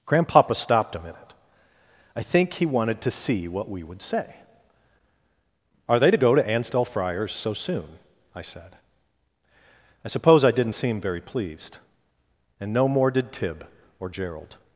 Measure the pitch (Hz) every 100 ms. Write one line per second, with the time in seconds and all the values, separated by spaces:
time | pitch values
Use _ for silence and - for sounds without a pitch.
0 | - 156 - 151 - 113 - 117 104 85
1 | 82 - - - _ _ _ _ _ _
2 | _ - 113 180 180 - 165 123 110 107
3 | 127 - - 107 85 90 107 95 80 92
4 | - 226 - - - _ _ _ _ _
5 | _ _ _ _ _ _ _ _ - 120
6 | 143 160 123 139 101 117 113 123 123 107
7 | 90 90 107 - 110 104 - 160 76 82
8 | _ _ _ 90 - 87 87 - _ _
9 | _ _ _ _ _ _ _ _ _ _
10 | - - 165 160 131 117 113 - 127 107
11 | 95 87 - 131 92 78 - - _ _
12 | _ _ _ _ _ _ 101 117 135 135
13 | 131 127 123 - 95 78 - _ _ _
14 | 92 92 90 78 78 - _